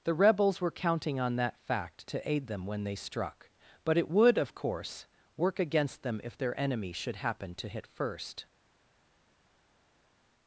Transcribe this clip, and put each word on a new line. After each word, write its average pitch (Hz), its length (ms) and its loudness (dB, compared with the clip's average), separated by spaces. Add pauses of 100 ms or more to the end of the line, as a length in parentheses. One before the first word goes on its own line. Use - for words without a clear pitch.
The 165 120 2
rebels 196 440 6
were 175 120 0
counting 165 480 0
on 123 160 2
that 120 240 0
fact - 480 -4
to - 200 -4
aid 147 200 0
them 98 180 -4
when 104 200 -4
they 101 100 -2
struck, - 560 -8 (320)
but 160 160 2
it 160 100 0
would, 202 300 6
of 143 160 -2
course, - 500 -6 (320)
work 185 220 0
against 151 420 0
them 113 220 -4
if 117 140 -10
their 123 220 -2
enemy 120 320 -2
should 110 260 -6
happen 101 380 -6
to - 140 -10
hit 104 160 -8
first. - 600 -8 (2000)